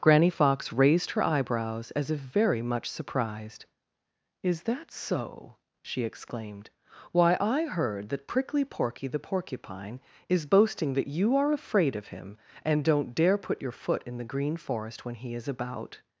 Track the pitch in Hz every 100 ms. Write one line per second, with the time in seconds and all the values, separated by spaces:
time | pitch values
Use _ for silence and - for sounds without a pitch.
0 | 156 151 170 - 143 135 - 117 139 170
1 | - 220 - 151 131 117 113 113 117 147
2 | 143 151 131 196 220 117 120 120 - -
3 | 127 135 113 107 110 - - _ _ _
4 | _ _ _ _ 185 165 - 262 330 -
5 | - 151 117 - 117 - _ _ - -
6 | 113 - - 117 107 101 104 _ _ -
7 | - 175 170 175 208 277 320 175 127 104
8 | 104 139 - 262 262 294 277 - 123 -
9 | 135 147 - 190 - 127 - 95 101 123
10 | _ - _ 185 147 196 220 - 143 135
11 | - 151 208 269 294 302 - 208 151 110
12 | - - 98 104 - - 156 151 147 147
13 | 139 127 175 202 - - 123 - - -
14 | - 120 117 139 143 160 - 117 110 -
15 | 123 117 120 120 120 127 123 127 - -
16 | _ _